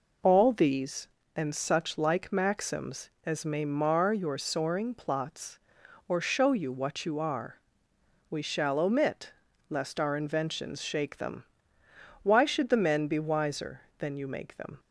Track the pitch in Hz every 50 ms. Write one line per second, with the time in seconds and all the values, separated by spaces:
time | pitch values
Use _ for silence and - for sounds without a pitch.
0 | _ _ _ _ - 190 185 190 214 262 233 - 175 143 135 135 131 139 - -
1 | - _ _ _ _ _ _ 160 160 147 147 - - - 175 165 165 - - -
2 | 151 156 165 185 - - - 190 185 196 208 - - - - - - - 139 -
3 | - - _ _ _ 165 160 147 - 156 151 147 151 147 143 147 151 151 160 165
4 | 180 202 220 208 180 151 135 - - - - 165 156 160 170 196 220 247 240 -
5 | - - 139 135 127 156 _ - - - - _ _ _ _ _ - - - -
6 | _ - 180 170 165 - - - 262 277 269 214 160 131 127 131 131 143 - -
7 | - 170 151 147 156 160 139 117 110 - - _ _ _ _ _ _ _ _ _
8 | _ _ _ _ _ _ 170 151 147 - - - 151 139 139 147 170 196 233 277
9 | 302 220 - _ - - - _ _ _ _ _ _ _ 151 139 135 - - -
10 | 156 147 143 147 151 147 160 156 160 160 - - - - 139 143 - - - 151
11 | 147 143 - - - - - 120 - _ _ _ _ _ _ _ _ _ - -
12 | - - - - - 196 214 233 294 311 - - 285 233 247 233 190 160 151 151
13 | 151 147 160 156 156 156 156 156 151 147 143 - - - 139 127 - _ _ _
14 | 156 147 139 139 139 139 135 - - - - - - - 151 135 _ _